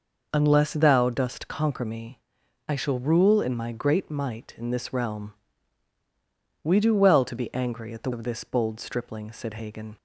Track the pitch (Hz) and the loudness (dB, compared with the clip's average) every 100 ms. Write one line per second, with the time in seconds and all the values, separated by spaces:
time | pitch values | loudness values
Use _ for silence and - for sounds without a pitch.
0 | _ _ _ 151 147 147 147 151 151 131 | _ _ _ 2 4 4 4 4 6 6
1 | 123 120 123 - - - 151 131 113 113 | 4 0 -4 -4 -12 -2 -2 -2 -6 -6
2 | 113 - _ _ _ _ - 139 - 127 | -10 -16 _ _ _ _ -6 -4 -2 -2
3 | 131 170 196 214 131 120 117 113 143 170 | 2 4 6 4 2 -2 -4 -2 0 0
4 | - 147 139 113 - - 120 123 - 127 | -2 -4 -4 -6 -12 -8 -4 -4 -2 -4
5 | 117 107 104 _ _ _ _ _ _ _ | -2 -4 -8 _ _ _ _ _ _ _
6 | _ _ _ _ _ _ 151 196 220 208 | _ _ _ _ _ _ 2 2 4 4
7 | 196 151 123 120 120 127 123 117 110 113 | 6 6 2 -4 -4 -2 -4 -4 -8 -6
8 | 135 120 117 117 - 127 113 110 - 123 | -4 -4 -6 -6 -2 -2 0 -4 -6 -6
9 | - 110 107 - 113 107 110 107 110 104 | -6 -10 -10 -8 -8 -8 -10 -10 -12 -12